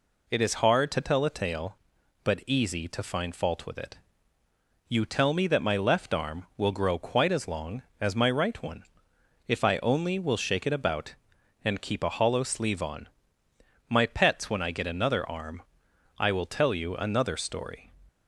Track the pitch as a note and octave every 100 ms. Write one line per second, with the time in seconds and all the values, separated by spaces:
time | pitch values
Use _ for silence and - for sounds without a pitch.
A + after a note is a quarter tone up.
0 | _ _ _ A#2+ A2 - A2+ A#2+ D3 -
1 | - C#3 D3+ - F#2 D#2+ F2+ - _ _
2 | _ _ - G2 - C3+ G#2 F2 E2+ -
3 | - F2+ F2 - F2+ E2+ - E2+ - -
4 | _ _ _ _ _ _ _ _ _ A#2
5 | A2 - C#3 E3 F#3 C#3 F#2+ G2+ G2+ F3+
6 | - E2+ D2+ E2+ - - G2+ G2 F#2+ E2+
7 | - A#2+ E3 E3+ - D#2+ D#2+ A#2 - _
8 | G#2 G#2 B2 B2+ G3 - - - - _
9 | _ _ _ _ - A#2 A2 F#2+ - C#3+
10 | F3 F#3+ E3+ A2+ - F#2 C#3 C#3+ F#2 D2+
11 | - - _ _ _ _ A2 G2 - G#2
12 | - - A2+ B2 C3 - A2+ F#2 E2 D2
13 | - _ _ _ _ _ _ _ _ A#2
14 | A#2 - F3+ - - G2+ E2+ E2+ E2+ E2+
15 | B2+ G2+ - E2 D#2+ E2+ - _ _ _
16 | _ - G#2 F#2+ E2+ - D3 F2+ E2 F#2
17 | G#2+ G#2+ B2+ D#2 - - E2 - - -
18 | - _